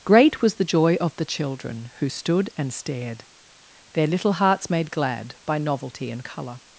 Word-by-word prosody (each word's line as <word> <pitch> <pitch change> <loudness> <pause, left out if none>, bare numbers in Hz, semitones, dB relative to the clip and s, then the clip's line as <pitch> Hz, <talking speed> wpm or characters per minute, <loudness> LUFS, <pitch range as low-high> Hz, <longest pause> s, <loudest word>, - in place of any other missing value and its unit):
Great 235 +11 +8
was 220 -3 +4
the 195 - 0
joy 165 -1 +4
of 170 -4 -2
the 160 - -2
children 130 -6 -6
who 145 - -1
stood 180 - -1
and 135 -5 -4
stared, 120 -4 -7 0.7
their 155 -1 +2
little 180 +5 +1
hearts 195 -1 +3
made 165 -3 -1
glad 125 -6 -3
by 155 -1 0
novelty 140 -4 -4
and 120 +2 -10
colour. 120 0 -10
155 Hz, 175 wpm, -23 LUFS, 130-180 Hz, 0.7 s, Great